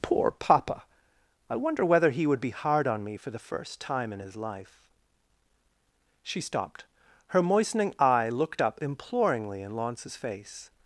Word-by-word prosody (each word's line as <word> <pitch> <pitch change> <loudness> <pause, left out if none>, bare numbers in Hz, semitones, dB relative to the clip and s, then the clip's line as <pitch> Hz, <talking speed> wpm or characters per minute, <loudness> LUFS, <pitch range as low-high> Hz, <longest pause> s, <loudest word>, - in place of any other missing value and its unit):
"Poor 445 +7 +2
papa! - - +3 0.7
I - - -3
wonder 310 -8 0
whether 170 -2 +6
he 155 +5 -1
would 140 -4 +2
be 130 - -3
hard 150 +1 +1
on 110 -5 -1
me 105 0 -8
for - - -11
the - - -9
first - - -9
time 125 -5 -4
in 100 - -11
his 95 0 -13
life?" 110 -4 -10 1.4
She - - -5
stopped; - - -5 0.4
her 185 - +4
moistening 205 +2 +2
eye 125 -4 +5
looked 155 +7 -1
up 110 +5 0
imploringly 140 - -1
in 100 +3 -10
Launce's 115 +1 -6
face. 100 +1 -10
130 Hz, 160 wpm, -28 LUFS, 110-175 Hz, 1.4 s, whether